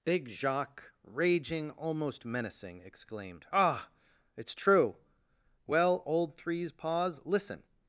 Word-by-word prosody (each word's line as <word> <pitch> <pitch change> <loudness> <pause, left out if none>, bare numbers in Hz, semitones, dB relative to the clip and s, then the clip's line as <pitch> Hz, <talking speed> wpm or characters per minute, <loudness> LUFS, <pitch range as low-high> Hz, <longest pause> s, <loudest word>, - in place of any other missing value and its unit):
Big 170 -6 0
Jacques, 135 +5 -3
raging, 165 -3 0
almost 155 -5 -5
menacing, 105 -6 -7
exclaimed: 95 -3 -13
"Ah! - - +3 0.5
it's - - -7
true! - - +5 0.7
Well, 175 +3 +4
old 160 0 0
threes 170 -1 -4
paws, 165 0 -2
listen! 200 +3 -2
155 Hz, 105 wpm, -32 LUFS, 125-170 Hz, 0.7 s, true